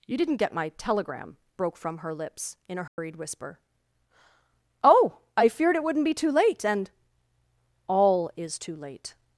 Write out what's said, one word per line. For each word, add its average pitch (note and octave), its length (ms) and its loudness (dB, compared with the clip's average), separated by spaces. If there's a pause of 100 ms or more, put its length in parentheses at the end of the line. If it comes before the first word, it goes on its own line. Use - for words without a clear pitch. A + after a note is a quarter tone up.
"You B3+ 100 -4
didn't D#4 200 0
get G3+ 160 0
my D#3+ 160 -4
telegram?" D3 680 -6 (200)
broke F3 200 -4
from E3 220 -8
her D#3+ 140 -8
lips, - 440 -10 (100)
in F3+ 100 -8
a F3+ 60 -8
hurried D#3+ 320 -12
whisper. D#3 440 -12 (1200)
"Oh! D#4 360 6 (180)
I G#3+ 120 6
feared E4 260 2
it D#4+ 80 -2
wouldn't D4+ 220 0
be D#4 80 0
too D#4 180 -2
late, E4+ 340 2
and G3+ 260 -2 (960)
all F#3+ 500 4
is E3 220 -10
too E3 160 -12
late." C#3+ 400 -16 (220)